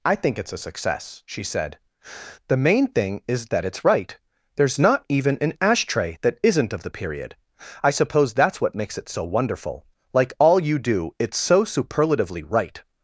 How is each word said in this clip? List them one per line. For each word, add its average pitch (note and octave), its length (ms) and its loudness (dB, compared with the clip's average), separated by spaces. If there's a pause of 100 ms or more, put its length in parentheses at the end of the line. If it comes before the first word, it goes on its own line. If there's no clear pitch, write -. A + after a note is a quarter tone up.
"I - 120 2
think A#2+ 240 -2
it's G2 160 -10
a E2+ 120 -12
success," - 600 -6
she - 180 -10
said. D#2 340 -6 (680)
"The C3+ 80 4
main F#3+ 320 2
thing G2+ 400 -2
is A#2+ 200 -4
that F2+ 180 -2
it's - 180 -8
right. D3+ 340 0 (380)
There's C#3 220 2
not G#3+ 320 2
even C#3 320 2
an D#3 180 -2
ashtray A#2 600 0
that A#2+ 200 0
isn't E3 300 2
of F#2+ 120 -8
the - 140 -10
period." D2 380 -8 (460)
"I C#3+ 80 4
suppose C#3+ 420 2
that's C#3 300 2
what - 120 0
makes G#2 220 -6
it - 140 -12
so F2+ 140 -6
wonderful. F#2 600 -4 (300)
Like C3 240 2
all E3 200 6
you D3+ 200 0
do G#2+ 420 -2
it's A2+ 160 -2
so G3 300 2
superlatively A#2+ 760 -2
right." F2+ 400 -2 (220)